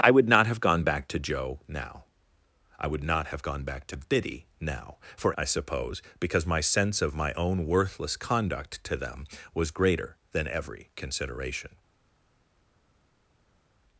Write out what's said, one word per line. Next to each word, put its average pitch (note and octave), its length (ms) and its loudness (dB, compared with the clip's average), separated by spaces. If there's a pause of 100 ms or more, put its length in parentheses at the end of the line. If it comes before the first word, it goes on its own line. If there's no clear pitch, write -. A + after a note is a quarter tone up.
I B2 80 10
would C3 160 8
not A2 200 8
have A2+ 120 0
gone E2+ 240 4
back D2 260 0
to C#2+ 100 -4
Joe C2+ 480 -4
now, C2 380 -10 (800)
I D2 40 -2
would D2 160 -2
not D#2+ 240 0
have D2+ 160 -8
gone C#2+ 200 -4
back C2+ 240 -8
to - 100 -10
Biddy - 500 -2 (120)
now, C#2+ 380 -6 (180)
for - 200 0
I C#2+ 100 -4
suppose, C#2 560 -4 (180)
because F2 280 0
my E2 140 2
sense G2+ 420 2
of D2 120 0
my D2+ 200 -2
own F2 320 0
worthless F2+ 500 0
conduct F2+ 680 -2
to - 120 -2
them C2 300 -8 (260)
was D#2+ 180 0
greater - 460 2 (140)
than D#2+ 160 -2
every - 480 -6
consideration. C2 840 -8 (2250)